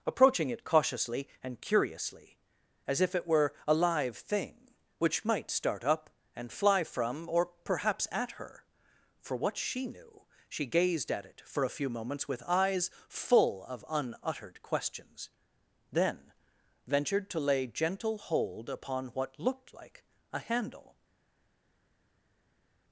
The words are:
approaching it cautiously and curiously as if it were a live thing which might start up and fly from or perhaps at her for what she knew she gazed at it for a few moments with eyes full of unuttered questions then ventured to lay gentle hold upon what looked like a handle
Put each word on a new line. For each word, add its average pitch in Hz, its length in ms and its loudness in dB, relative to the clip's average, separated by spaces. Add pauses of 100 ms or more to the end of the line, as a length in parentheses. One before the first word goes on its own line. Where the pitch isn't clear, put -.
approaching 170 440 6
it 120 140 -4
cautiously 139 640 2 (160)
and 127 180 -6
curiously 92 760 -2 (480)
as 139 140 0
if 180 120 2
it 175 140 -2
were 151 260 4 (140)
a 151 60 6
live 160 440 2
thing - 540 -6 (260)
which - 280 0
might 208 260 -2
start 110 320 -2
up 151 260 0 (260)
and 120 160 -8
fly 196 320 4
from 139 460 -2
or 170 180 2 (180)
perhaps 185 460 0
at 233 220 -4
her - 320 -12 (560)
for 131 160 -4
what 156 200 -2
she 254 300 -4
knew 90 380 -12 (240)
she 147 180 -4
gazed 165 440 2
at 101 160 -2
it - 180 -20
for 139 200 0
a 120 60 0
few 139 180 -2
moments 120 400 -4
with 131 180 -4
eyes 190 440 0 (180)
full 123 560 4
of 120 240 -10
unuttered 135 760 -4
questions - 680 -6 (600)
then 127 420 0 (540)
ventured 147 440 0
to 165 100 -2
lay 139 260 2
gentle 196 520 -2
hold 117 500 -2
upon 131 400 -4
what 131 300 -4
looked 247 360 -4
like - 300 -18 (280)
a 143 60 -4
handle 220 600 -6 (1900)